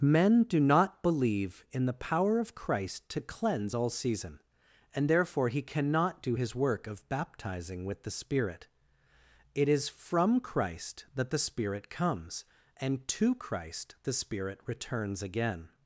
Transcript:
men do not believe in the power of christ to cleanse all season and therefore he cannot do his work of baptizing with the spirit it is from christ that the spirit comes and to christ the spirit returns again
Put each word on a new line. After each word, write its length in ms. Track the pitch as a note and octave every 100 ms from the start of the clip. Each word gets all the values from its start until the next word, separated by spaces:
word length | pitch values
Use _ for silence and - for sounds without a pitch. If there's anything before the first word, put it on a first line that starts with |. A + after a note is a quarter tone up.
men 420 | C#3 D#3 G3 A#3
do 160 | A#3 E3
not 440 | C#3 D3+ F#3+ -
believe 600 | F3 D#3+ B2 G2+ F#2+ - -
in 140 | B2+
the 80 | B2+
power 460 | B2 - E3 G3 A3+
of 160 | A3
christ 520 | - - A2+ F#2+ - _
to 120 | D3+
cleanse 540 | - - A3 C#3+ G#2
all 160 | A#2+ A#2+
season 500 | - B2+ G#2+ F2 D2+ _ _ _ _ _
and 140 | - C#3+
therefore 400 | E3 F3 - B2
he 140 | C#3
cannot 600 | C3 D#3 C#3+ D#3+ F3+ -
do 140 | -
his 220 | A#2+ A#2 B2
work 320 | C#3 G#2+ G#2+
of 200 | G#2 _
baptizing 800 | C3+ E3 - G#2 F#2 E2+ F2+ F#2
with 180 | G2+
the 60 | A2
spirit 580 | - - C#3 G#2+ E2+ - _ _ _ _ _ _ _ _
it 140 | - C#3+
is 200 | D3 C3+
from 520 | - - E3+ F#3+ B3
christ 680 | - - F#2+ E2 - - -
that 160 | C3 C3
the 80 | D3+
spirit 520 | - - G#2 G2+ -
comes 540 | - F3 G#2 E2 - - _ _ -
and 280 | C3+ C3 -
to 260 | - A3+
christ 640 | B3 - F2+ D#2+ - - -
the 100 | -
spirit 460 | A#2+ - G2+ F#2+ G2 -
returns 560 | A#2 - A#2+ G#2 G2
again 460 | G2 A2 A#2 F2 D#2+ _